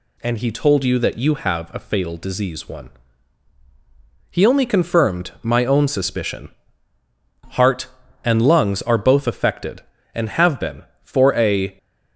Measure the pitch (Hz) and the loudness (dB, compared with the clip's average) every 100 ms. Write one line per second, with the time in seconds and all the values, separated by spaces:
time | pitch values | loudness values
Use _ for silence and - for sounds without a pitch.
0 | _ _ 120 117 117 107 147 147 127 123 | _ _ -6 -4 -4 0 2 2 2 0
1 | 113 - 135 147 98 85 82 - - 101 | 0 0 -2 -2 -2 -4 -6 -12 -4 -4
2 | 85 85 95 95 98 78 - 78 64 - | -2 -6 -6 -4 -6 -6 -12 -14 -14 -20
3 | _ _ _ _ _ _ _ _ _ _ | _ _ _ _ _ _ _ _ _ _
4 | _ _ _ - 208 277 247 190 165 175 | _ _ _ 2 4 4 2 0 2 2
5 | 123 90 90 - 113 120 123 143 143 - | 2 0 -8 -8 0 0 2 2 2 -2
6 | - 92 - - 71 _ _ _ _ _ | -6 -6 -8 -10 -14 _ _ _ _ _
7 | _ _ _ _ - - 127 127 - _ | _ _ _ _ -10 2 2 2 -10 _
8 | _ _ 120 113 123 165 104 98 - 117 | _ _ -2 2 4 4 2 -2 0 2
9 | 117 139 127 - 113 - - - _ _ | 4 2 0 -2 -4 -2 -10 -10 _ _
10 | _ 117 110 - 170 143 80 69 - _ | _ -8 -6 0 0 0 -8 -8 -20 _
11 | _ 135 131 120 110 101 95 _ _ _ | _ 2 2 4 0 0 -2 _ _ _
12 | _ | _